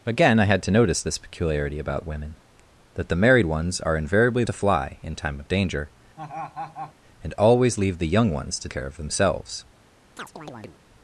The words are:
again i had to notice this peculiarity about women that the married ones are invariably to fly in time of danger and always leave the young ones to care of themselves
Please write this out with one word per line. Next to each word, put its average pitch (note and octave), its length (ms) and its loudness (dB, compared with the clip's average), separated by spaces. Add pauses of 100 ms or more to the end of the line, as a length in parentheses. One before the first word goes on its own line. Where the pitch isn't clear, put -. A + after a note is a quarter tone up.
again A#2 340 4
i G2+ 60 6
had F#2+ 180 4
to - 80 0
notice G2 320 4
this - 160 -4
peculiarity D2 580 -2
about C#2+ 300 -6
women D#2 300 -8 (580)
that - 120 -6
the - 80 0
married A2+ 300 6
ones D#2+ 360 -2
are D#2+ 140 0
invariably A2 520 2
to G2 60 -4
fly E2+ 500 -2
in D#2+ 100 -8
time D2 260 -6
of C#2+ 80 -16
danger D#2 440 -2 (1300)
and D#2 140 -6
always A#2+ 400 4
leave F#2+ 200 0
the F2 80 -2
young G2+ 240 4
ones C#2 280 -6
to - 120 -12
care - 160 -8
of C#2+ 100 -12
themselves - 680 -2 (1400)